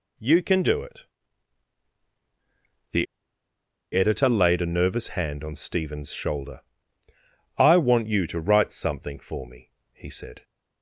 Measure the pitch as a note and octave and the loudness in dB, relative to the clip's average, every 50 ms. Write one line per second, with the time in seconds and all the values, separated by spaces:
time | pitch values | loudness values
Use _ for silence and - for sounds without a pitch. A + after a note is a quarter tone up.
0 | _ _ _ _ A2 A#2+ D#3 F3+ F3 - F#3 F#3+ E3+ A#2+ E2+ C#2+ C2+ C2 - - | _ _ _ _ 2 2 2 2 4 2 2 2 4 2 0 0 -2 -10 -14 -20
1 | - _ _ _ _ _ _ _ _ _ _ _ _ _ _ _ _ _ _ _ | -20 _ _ _ _ _ _ _ _ _ _ _ _ _ _ _ _ _ _ _
2 | _ _ _ _ _ _ _ _ _ _ _ _ _ _ _ _ _ _ - F2 | _ _ _ _ _ _ _ _ _ _ _ _ _ _ _ _ _ _ -2 -2
3 | - _ _ _ _ _ _ _ _ _ _ _ _ _ _ _ _ _ - - | -2 _ _ _ _ _ _ _ _ _ _ _ _ _ _ _ _ _ 0 2
4 | - G#2+ G#2 - C3+ B2+ A#2+ G#2 F2+ F2 F2 E2+ F2 E2+ E2+ F2 F2+ F#2 F#2+ A#2+ | 2 2 2 2 2 2 4 4 4 2 2 2 0 -2 0 0 0 0 0 -4
5 | - - - F#2 E2+ D2+ D2 D2 D#2 D#2 D2 - - - - F2 D#2+ C#2+ D2 D2 | -8 -4 -4 -4 -4 -4 -4 -6 -8 -10 -8 -10 -10 -6 -4 -4 -4 -4 -6 -8
6 | C#2+ - - - - E2+ D2+ C#2+ C#2 C2 C2 - _ _ _ _ _ _ _ _ | -8 -8 -8 -6 -4 -4 -4 -4 -6 -8 -12 -16 _ _ _ _ _ _ _ _
7 | _ - _ _ _ _ _ _ _ _ _ - B2+ D3 E3+ F3+ D3 A#2+ B2 A#2 | _ -20 _ _ _ _ _ _ _ _ _ 4 6 6 6 6 6 4 2 2
8 | A2 G#2+ G#2+ G2+ F2 - - E2 D#2+ F#2+ G#2 G#2+ G#2 - - - - D#2+ D2+ C#2 | 2 0 0 0 0 0 -4 -4 2 4 4 4 4 0 -4 -4 -2 -2 -4 -2
9 | - D2 C#2+ C2+ - - D#2+ C#2+ C2 A#1+ B1 B1 - _ _ _ _ _ _ _ | -6 -10 -10 -10 -10 -8 -8 -8 -8 -10 -14 -20 -20 _ _ _ _ _ _ _
10 | - D2 - - - B1+ B1+ - _ _ _ _ _ _ _ _ | -12 -8 -8 -8 -8 -10 -14 -18 _ _ _ _ _ _ _ _